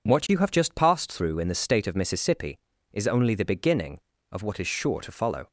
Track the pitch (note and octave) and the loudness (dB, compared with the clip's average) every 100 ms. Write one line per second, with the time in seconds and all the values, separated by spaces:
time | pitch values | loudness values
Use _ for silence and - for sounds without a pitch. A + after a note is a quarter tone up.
0 | G#2+ C#3+ - F#3+ G3 E3+ E3 - D#3+ F3 | 4 2 4 2 2 2 0 2 4 4
1 | - - E2+ D#2+ E2+ F2 - A#2 G2 F#2 | -2 -4 -2 0 -2 -4 0 0 2 -2
2 | F2+ F#2 - E3+ D2 - _ _ _ G#2 | -2 -2 -2 -2 -4 -12 _ _ _ -4
3 | G#2 B2 A#2+ G#2 F#2+ G2 D#3+ D3+ D2+ D2 | 0 2 2 2 0 0 2 2 -2 -10
4 | _ _ _ F#2 G#2 G2+ F2+ - D3+ F2+ | _ _ _ -8 -6 -4 -6 -2 -2 -2
5 | - - A#2 C#2 B1+ | -8 -4 -4 -4 -8